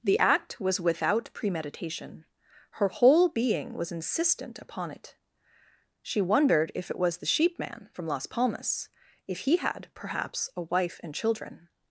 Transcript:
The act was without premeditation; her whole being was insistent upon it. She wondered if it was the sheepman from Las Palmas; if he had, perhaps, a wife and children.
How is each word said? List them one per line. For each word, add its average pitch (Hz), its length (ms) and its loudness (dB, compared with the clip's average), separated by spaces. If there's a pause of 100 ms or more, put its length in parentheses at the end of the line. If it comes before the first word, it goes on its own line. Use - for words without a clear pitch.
The 208 140 4
act 214 420 2
was 185 200 0
without 170 540 0
premeditation; 160 920 -6 (460)
her - 160 2
whole 302 420 8
being 208 440 -2
was 170 180 -4
insistent - 680 -4
upon 175 300 -8
it. - 260 -14 (840)
She - 200 -2
wondered 185 520 4
if - 160 -6
it - 80 -4
was 175 200 0
the - 80 -14
sheepman - 680 -2
from 165 140 -6
Las 143 180 -4
Palmas; - 640 -4 (380)
if 180 140 -6
he 302 160 4
had, 185 360 -4
perhaps, - 640 -6
a 180 80 -4
wife 175 400 -2
and 151 100 -10
children. 170 560 -4 (220)